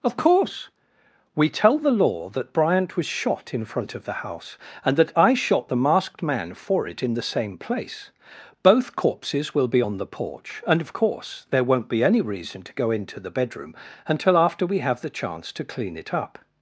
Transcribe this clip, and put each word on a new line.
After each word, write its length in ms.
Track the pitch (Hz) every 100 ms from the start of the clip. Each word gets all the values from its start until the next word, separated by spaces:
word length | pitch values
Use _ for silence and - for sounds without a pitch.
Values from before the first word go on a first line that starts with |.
"Of 140 | 254 -
course. 520 | 330 359 233 - - _ _ _ _ _ _
We 140 | - 151
tell 280 | - 220 294
the 140 | 294
law 380 | 226 151 87 85
that 240 | 131 -
Bryant 440 | - 156 185 185 -
was 80 |
shot 480 | 151 - 240 - -
in 120 | 123
front 300 | 110 - 104
of 100 | 104
the 160 | - 98
house 320 | 104 85 - - - -
and 140 | - 143
that 200 | 160 165
I 180 | 196
shot 340 | 254 - 151 -
the 80 | 123
masked 460 | 139 175 - -
man 320 | 156 127 87
for 340 | 90 - 190 85
it 160 | 85
in 100 | 123
the 80 | 117
same 360 | - - 107 90
place. 520 | - 240 - - - _ - - - _
Both 340 | 185 247 247 -
corpses 580 | 143 104 - 143 151
will 140 | 147 127
be 140 | 123
on 180 | 107 98
the 80 | 98
porch, 580 | - 92 64 - - -
and 160 | 165
of 120 | 151
course' 520 | - 214 - - - _
there 140 | 131
won't 240 | 123 127 110
be 160 | 113
any 180 | 131 226
reason 420 | 120 98 85 95
to 100 | 90
go 180 | - 117
into 280 | 110 95 -
the 100 | 92
bedroom 460 | - 117 85 76 - - - -
until 300 | 156 190 180
after 280 | 170 - 180
we 140 | 190
have 220 | 131 123
the 80 | 151
chance 420 | - 104 82 -
to 120 | -
clean 340 | - - 101 80
it 160 | -
up." 260 | 170 101 - _ _